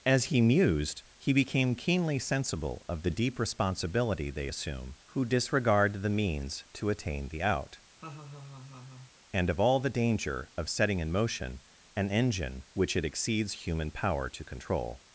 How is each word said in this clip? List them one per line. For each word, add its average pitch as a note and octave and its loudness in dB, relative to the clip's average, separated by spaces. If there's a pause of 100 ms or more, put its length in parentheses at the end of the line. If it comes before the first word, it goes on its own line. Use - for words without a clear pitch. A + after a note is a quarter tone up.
As C3 4
he C3 4
mused A2+ 4 (140)
he - 2
became C3 2
keenly E3+ 0
sensible E2+ -2
of E2 -4
the F2+ 2
deep A#2 0
responsibility F#2+ 0
they C#2 -4
assume C2 -6 (120)
who C3+ -2
disregard G#2+ 2
the G#2+ 0
means E2+ 0 (120)
to G#2 -2
attain C#2+ -2
the D#2 -6
out, F#2+ -2 (1600)
and F2+ 2
of D#2 0
all B2+ 6
the B2+ 0
danger G#2+ 0
of E2 -4
setting G2+ 2
in D#2+ -2
motion E2+ -2 (340)
an G2 0
engine F#2 0
which F#2 2
it E2 0
exceeds G#2+ -2
human D#2+ -2
power C#2+ -2
to - -12
control. B1 -4 (120)